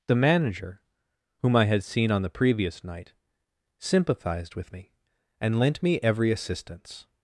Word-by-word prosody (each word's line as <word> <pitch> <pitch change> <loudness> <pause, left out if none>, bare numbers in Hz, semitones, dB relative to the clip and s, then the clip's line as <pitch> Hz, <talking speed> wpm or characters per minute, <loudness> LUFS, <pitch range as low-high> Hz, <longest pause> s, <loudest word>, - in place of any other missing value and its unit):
The 125 - +3
manager, 115 - +1 0.6
whom 125 -1 +3
I 115 -2 +6
had 105 -2 +1
seen 115 +1 0
on 100 -1 +1
the 95 - -4
previous 105 -9 0
night, 85 0 -14 0.6
sympathized 90 - -1
with 90 +1 -11
me, 90 +1 -18 0.5
and 110 +1 0
lent 145 +7 +1
me 175 -2 +2
every 115 0 +1
assistance. 90 -5 -8
110 Hz, 150 wpm, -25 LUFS, 90-125 Hz, 0.6 s, I